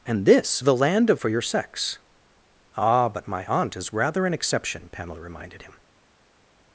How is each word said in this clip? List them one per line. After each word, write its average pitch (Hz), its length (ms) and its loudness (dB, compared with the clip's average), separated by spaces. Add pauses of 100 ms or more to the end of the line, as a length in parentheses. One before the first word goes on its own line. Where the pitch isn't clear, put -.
"And 104 200 0
this, 226 380 6
the 135 120 4
land 190 340 4
of 156 100 2
for 117 140 -2
your 113 100 0
sex!" - 600 -6 (760)
"Ah, 117 320 4
but 101 200 -6
my 92 180 -6
aunt 123 320 -2
is 92 160 -10
rather 151 320 -2
an 175 80 -2
exception," - 580 -4
Pamela 85 300 -10
reminded 85 400 -14
him. - 160 -20 (960)